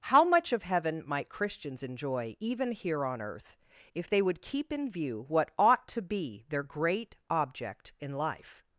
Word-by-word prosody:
"How 280 +3 +10
much 345 -1 +5
of 235 -4 +1
heaven 165 -3 0
might 145 -1 -3
Christians 150 -10 -4
enjoy 125 -3 -4
even 245 +3 -1
here 165 -10 -2
on 130 -3 -3
earth 105 0 -10 0.4
if 175 0 -5
they 200 -1 +6
would 185 -3 +1
keep 295 +3 -4
in 290 -2 -2
view 140 - -5
what 160 0 +2
ought 225 +6 +7
to 235 - -2
be 165 - -5
their 145 -2 -1
great 165 +10 -1
object 150 -5 -2
in 140 -1 -7
life. 155 +3 -5
165 Hz, 180 wpm, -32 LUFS, 140-220 Hz, 0.4 s, How